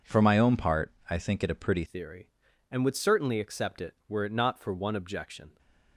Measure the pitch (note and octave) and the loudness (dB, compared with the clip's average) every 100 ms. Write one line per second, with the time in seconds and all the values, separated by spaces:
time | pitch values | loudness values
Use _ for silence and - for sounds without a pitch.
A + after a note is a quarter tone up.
0 | _ A2+ G#2+ G#2 A#2+ B2 E2+ D#2 - _ | _ 4 6 6 4 4 2 0 -2 _
1 | - F2 - G2 E2+ E2 - F2+ D#2+ F2+ | -6 -6 -2 -2 -2 -2 -2 -2 -2 -10
2 | D#2 F2+ - _ _ _ _ C3 C3 - | -12 -14 -20 _ _ _ _ -2 -2 0
3 | G3 G#3+ C#3 A2 G#2 - G#2 - E2+ _ | 2 2 2 -2 -4 -6 -6 -6 -12 _
4 | _ G#2 G#2 A2+ B2 - - F#2 G2+ G#2+ | _ -4 -2 0 -2 -2 -8 -4 -4 -4
5 | F2+ F#2+ - - D#2+ _ _ _ _ | -6 -10 -10 -16 -20 _ _ _ _